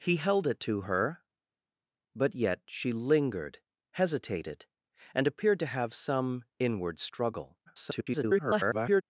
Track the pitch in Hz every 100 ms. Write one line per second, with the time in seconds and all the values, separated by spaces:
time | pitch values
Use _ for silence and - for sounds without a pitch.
0 | - 170 175 202 156 110 - 104 95 92
1 | 117 170 _ _ _ _ _ _ _ _
2 | _ 110 139 131 104 90 - - 127 113
3 | 123 151 139 98 73 - _ _ _ -
4 | 185 143 - 92 78 - - _ _ _
5 | - - 139 - 214 196 147 131 117 -
6 | - 131 131 127 117 _ 123 107 87 80
7 | - - 117 92 - _ - - - -
8 | - 127 113 196 147 214 101 208 120 196